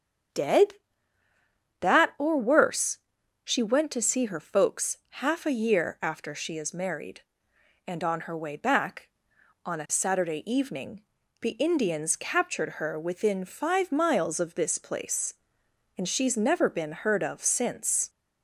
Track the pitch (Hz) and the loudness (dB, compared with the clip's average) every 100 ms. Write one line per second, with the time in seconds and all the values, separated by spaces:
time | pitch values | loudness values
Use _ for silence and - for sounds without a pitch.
0 | _ _ _ 170 143 247 403 - _ _ | _ _ _ -4 2 6 6 2 _ _
1 | _ _ _ _ _ _ _ _ 180 277 | _ _ _ _ _ _ _ _ 4 6
2 | 330 - 294 311 214 302 - - - - | 4 2 0 2 4 4 2 0 -4 -6
3 | _ _ _ _ - - 214 262 311 254 | _ _ _ _ -6 -2 2 0 0 -2
4 | - 254 233 165 - 196 175 - - - | -2 0 -2 -4 -2 2 2 2 -6 -6
5 | _ - 269 330 320 247 220 196 156 - | _ -4 -2 0 -2 0 2 2 2 -4
6 | 165 156 - 147 - 160 151 170 185 151 | -6 -6 -10 -8 -8 -6 -8 -6 -4 -4
7 | - - _ _ _ _ _ _ - 170 | -8 -16 _ _ _ _ _ _ -10 -4
8 | 175 165 175 165 156 147 247 254 131 - | -2 -2 -4 -6 -6 -4 0 0 0 -8
9 | - _ _ _ _ _ - 165 151 - | -20 _ _ _ _ _ -8 -6 -2 -2
10 | 190 190 170 156 - 254 269 143 123 202 | 2 2 2 -2 0 0 0 -6 -10 -14
11 | _ _ _ _ 233 220 302 294 196 156 | _ _ _ _ -6 0 2 4 2 0
12 | 160 - - 339 359 - 156 - 156 156 | -2 -4 0 0 0 -2 -4 -4 -4 -2
13 | 170 180 214 190 180 - 302 370 370 285 | -4 0 0 0 -6 -4 0 0 2 2
14 | 339 233 165 160 165 - 147 - - - | 2 2 2 -2 -2 0 -2 -2 -4 -8
15 | - - - - _ _ _ _ _ - | -4 -4 -6 -10 _ _ _ _ _ -8
16 | 180 - 262 226 226 339 240 - 156 156 | -4 0 0 2 2 4 2 0 -6 -4
17 | 220 202 151 147 - - 240 - - - | 0 0 0 -2 -2 0 -2 -2 -2 -2
18 | - _ _ _ | -2 _ _ _